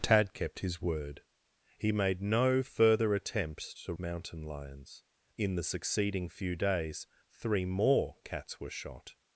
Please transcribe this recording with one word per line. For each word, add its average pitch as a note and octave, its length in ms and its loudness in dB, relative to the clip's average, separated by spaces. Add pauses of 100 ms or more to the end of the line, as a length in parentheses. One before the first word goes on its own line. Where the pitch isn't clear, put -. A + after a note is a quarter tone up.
Tad G#2+ 320 4
kept - 260 -4
his F2+ 220 -4
word. D2+ 400 -2 (560)
He G#2+ 140 2
made F#2+ 300 2
no B2+ 400 2
further A2 520 4
attempts E2+ 600 -4 (100)
to F2 140 -4
mountain E2+ 460 -6
lions. C#2+ 600 -10 (340)
In G2 180 2
the F2 80 0
succeeding F#2+ 640 -2
few F2+ 280 -2
days E2+ 520 -2 (220)
three G2+ 360 0
more F#2+ 580 2
cats - 360 -8
were C#2+ 100 -8
shot. - 460 -12 (200)